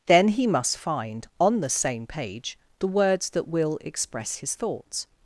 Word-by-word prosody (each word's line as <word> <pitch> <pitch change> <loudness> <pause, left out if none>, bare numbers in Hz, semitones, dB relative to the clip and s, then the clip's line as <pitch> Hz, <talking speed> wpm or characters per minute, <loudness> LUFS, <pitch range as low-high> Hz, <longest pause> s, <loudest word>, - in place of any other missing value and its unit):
Then 180 +3 +9
he 245 +4 +2
must 180 - +2
find 115 -8 -5
on 200 +7 +5
the 160 - -3
same 115 -3 0
page 120 - -8 0.2
the 190 - 0
words 190 -1 +3
that 170 - -2
will 160 -2 0
express - - -4
his - - -3
thoughts. - - -5
165 Hz, 170 wpm, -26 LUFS, 130-190 Hz, 0.2 s, Then